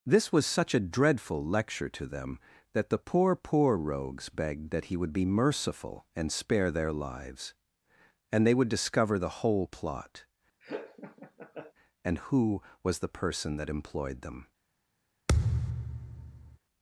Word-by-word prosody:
This 205 +2 +5
was 155 -6 +5
such 175 -2 +2
a 130 - +6
dreadful 100 - +2
lecture 105 +7 -1
to - - -9
them 65 -2 -8 0.3
that - - 0
the - - +2
poor 180 +1 +3
poor 145 -9 +3
rogues 70 -4 -5
begged 75 0 -5
that 80 - -2
he 90 - -4
would 85 -3 -3
be 95 +2 +1
merciful 120 +10 0
and 80 -3 -3
spare 100 -7 +2
their 80 0 -1
lives, 65 -3 -8 0.8
and 110 +1 +5
they 120 - +7
would 130 -2 +4
discover 110 -2 +2
the 90 - -5
whole 105 -6 +2
plot, - - -9 1.8
and - - -1
who 110 -8 +1 0.2
was - - 0
the - - -4
person 75 -1 -3
that 75 0 -6
employed 70 -3 -6
them. 65 +1 -13
90 Hz, 135 wpm, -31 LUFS, 75-120 Hz, 1.8 s, they